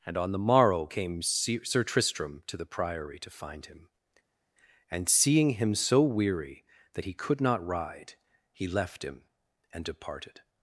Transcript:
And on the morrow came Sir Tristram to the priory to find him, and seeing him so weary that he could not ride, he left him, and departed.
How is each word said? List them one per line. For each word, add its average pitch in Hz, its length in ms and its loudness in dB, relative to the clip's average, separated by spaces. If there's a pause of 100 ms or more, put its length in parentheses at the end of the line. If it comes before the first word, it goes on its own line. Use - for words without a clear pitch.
And 87 120 -6
on 90 140 0
the 101 80 -2
morrow 101 480 6
came 87 380 -6
Sir - 600 -2
Tristram 76 640 -2
to - 100 -10
the 85 100 -8
priory 80 520 -6
to - 120 -14
find 76 340 -14
him, 76 240 -20 (1000)
and 90 180 -4
seeing 151 440 4
him 107 240 2
so 127 260 4
weary 101 640 0 (300)
that - 120 -6
he 95 80 -8
could 139 280 -2
not 120 240 2
ride, 80 480 -6 (380)
he 95 160 -6
left 92 360 -4
him, 67 220 -10 (460)
and 82 140 -10
departed. - 580 -10 (180)